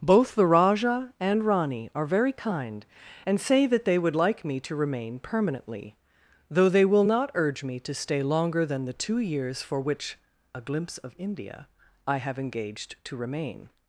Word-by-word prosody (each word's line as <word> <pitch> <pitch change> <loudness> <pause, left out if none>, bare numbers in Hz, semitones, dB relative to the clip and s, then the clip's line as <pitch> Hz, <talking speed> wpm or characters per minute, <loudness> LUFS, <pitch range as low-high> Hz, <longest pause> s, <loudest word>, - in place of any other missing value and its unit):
Both 205 +10 +7
the 200 -5 +5
Rajah 215 +9 +4
and 200 +4 +1
Rani 155 - 0
are 150 - -2
very 205 - +2
kind 120 - -6 0.4
and 195 +2 +1
say 270 0 +5
that 235 -4 +1
they 180 -1 +4
would 170 -3 +1
like 175 +4 +1
me 135 -3 -4
to 155 - -8
remain 125 -5 -4
permanently, 120 - -5 0.5
though 185 +1 +6
they 195 +1 +6
will 205 +1 +6
not 235 +7 +2
urge 150 -5 -1
me 125 -2 -6
to 145 +3 -8
stay 145 0 -2
longer 165 +4 +1
than 135 -4 -4
the 125 - -6
two 220 - -2
years 140 - -3
for 140 - -4
which 145 +1 -4 0.4
A 130 - -11
Glimpse 155 +7 -6
of 130 +4 -15
India 190 - -10 0.4
I 140 - +2
have 135 0 -6
engaged 115 -5 -7
to 145 - -9
remain. 130 +4 -7
160 Hz, 180 wpm, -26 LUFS, 130-200 Hz, 0.5 s, Both